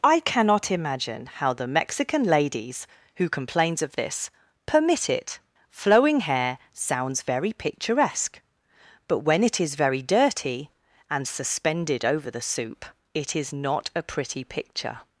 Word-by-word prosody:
I 320 +2 +8
cannot 210 -9 +3
imagine 135 -10 -3
how 130 -2 -1
the 125 0 -6
Mexican 275 - +1
ladies, 145 - +1 0.3
who 180 -3 +1
complains 160 +4 0
of 150 -2 -5
this, - - -3 0.3
permit 320 +5 +3
it. - - -2 0.3
Flowing 255 +8 +5
hair 130 - 0 0.2
sounds 130 +1 -1
very 140 +11 -1
picturesque, 235 +3 0 0.7
but - - +1
when 155 +7 +3
it 235 -4 +3
is 160 -6 -1
very 135 -3 +2
dirty, 150 - +1 0.4
and 135 -2 -1
suspended 155 0 -1
over 145 -4 0
the 120 - -8
soup, 115 -1 -4 0.3
it 150 -1 -3
is 150 -2 -3
not 140 -1 -2
a 170 - 0
pretty 135 -4 -5
picture. - - -7
155 Hz, 140 wpm, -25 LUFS, 130-210 Hz, 0.7 s, I